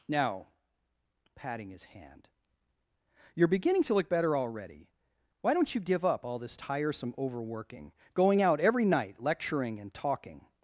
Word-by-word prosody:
Now 145 -11 -1 0.9
(patting 110 -4 -9
his 95 -1 -17
hand) - - -22 1.1
you're 170 0 +6
beginning 335 - +3
to 255 - 0
look 195 -4 +2
better 170 -3 +2
already. 115 -9 -6 0.5
Why - - +2
don't 325 -2 +1
you 245 - -2
give 180 -1 0
up 185 - +1
all 120 0 -5
this 120 0 -8
tiresome 140 -3 -4
overworking 115 - -8 0.2
going 195 +2 +5
out 165 -5 +4
every 225 +3 +4
night 125 - +1
lecturing 135 -6 -2
and 100 -1 -15
talking? - - -5
145 Hz, 145 wpm, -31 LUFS, 115-185 Hz, 1.1 s, you're